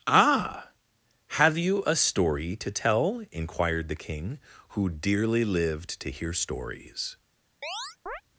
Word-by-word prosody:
"Ah! - - +5 0.7
Have 155 +2 +6
you 190 +4 +1
a 155 - +3
story 85 - +3
to 100 - -5
tell?" 115 - +1
inquired 80 0 -2
the - - -3
King, 90 - -8 0.3
who 100 -3 -1
dearly 105 +8 +1
lived 85 -4 -1
to - - -5
hear 80 +5 -6
stories. 300 - -4
100 Hz, 115 wpm, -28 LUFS, -, 0.7 s, Have